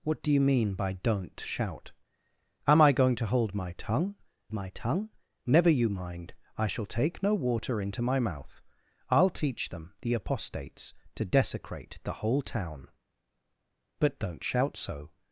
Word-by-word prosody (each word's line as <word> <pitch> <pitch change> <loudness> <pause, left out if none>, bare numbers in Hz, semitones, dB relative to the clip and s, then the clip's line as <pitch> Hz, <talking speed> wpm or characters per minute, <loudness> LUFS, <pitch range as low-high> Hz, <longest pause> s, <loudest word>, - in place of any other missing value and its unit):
"What 155 0 -2
do 150 - +1
you 140 -1 +5
mean 130 -7 +3
by 95 0 -2
'don't 95 -1 -2
shout'! - - -4 0.7
Am 150 +2 +8
I 150 -2 +10
going 130 -2 +4
to 115 -1 -1
hold 115 -3 +1
my 90 -4 -4
tongue 165 - -2 0.4
my 100 -3 -5
tongue? 175 - -3 0.4
Never 165 +6 +7
you 120 -7 +3
mind, 90 -3 -7 0.2
I 110 - +2
shall 105 +2 -1
take 145 - -2
no 205 +2 +3
water 120 - 0
into 100 +4 -3
my 130 +2 +2
mouth. 85 - -4 0.5
I'll 185 +3 +6
teach 145 -7 -1
them, 85 +1 -11
the 120 - -1
apostates, 115 -5 -2 0.2
to - - -2
desecrate - - 0
the - - -4
whole 125 +6 +1
town!" 80 - -6 1.1
"But 145 -2 +2
don't 85 -4 -6
shout - - +1
so 70 +1 -2
115 Hz, 160 wpm, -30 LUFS, 95-140 Hz, 1.1 s, I